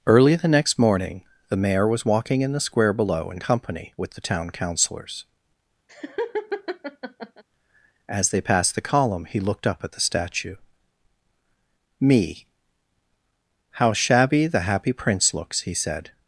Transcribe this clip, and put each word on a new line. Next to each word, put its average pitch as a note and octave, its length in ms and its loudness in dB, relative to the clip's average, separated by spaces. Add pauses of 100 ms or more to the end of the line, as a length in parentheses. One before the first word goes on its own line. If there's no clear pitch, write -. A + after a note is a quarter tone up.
Early C3 280 8
the E3+ 120 -2
next D3 320 2
morning F#2+ 420 2 (280)
the G2+ 80 -2
Mayor G2 300 2
was A2+ 200 -2
walking A2+ 340 0
in C3+ 120 -2
the C#3+ 60 -4
square A2 320 0
below F#2+ 380 -2
in F2 80 -12
company F2+ 600 -4
with F2+ 140 -6
the - 100 -18
Town F2 300 -4
Councillors. - 760 -6 (2750)
As G2 220 -2
they G2 100 0
passed F#2 340 0
the G#2+ 60 -4
column G#2+ 460 0
he A2+ 120 -4
looked G2 280 -2
up F#2+ 180 -2
at - 80 -10
the - 80 -18
statue: - 560 -6 (1400)
'me! A2 460 2 (1300)
how A#2 200 2
shabby C#3 540 4
the D#3+ 140 0
Happy G2 340 -2
Prince - 400 0
looks!' - 340 -8
he F2 60 -8
said. D#2+ 380 -6 (140)